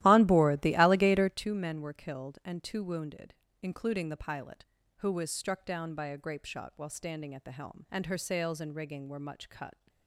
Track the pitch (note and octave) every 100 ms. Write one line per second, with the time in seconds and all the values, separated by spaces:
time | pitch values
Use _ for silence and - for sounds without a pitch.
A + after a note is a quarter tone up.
0 | G3 A3 G3 F3 D3+ C#3+ E3 E3+ E3+ F#3+
1 | G3 F#3+ F#3+ - G#3+ G#3 F3 D#3 D3 D3
2 | F3 C3 C3+ - F#3 F3 - G#3+ F#3 E3+
3 | D3+ - - _ _ _ F#3 - A3+ G#3
4 | D#3+ D3+ - D3 - - _ _ _ _
5 | G3+ F3 D#3+ - - F#3+ - F3 E3 D3+
6 | D3 C#3+ D#3+ D3 - - - - D3+ -
7 | E3+ D#3 D3 C3+ - B2+ C#3+ F3 D#3 F#3
8 | E3 F3+ - F3+ E3 D#3 D#3 D3+ D3+ C#3+
9 | C#3 C#3+ C#3+ - - - B2+ _ _ _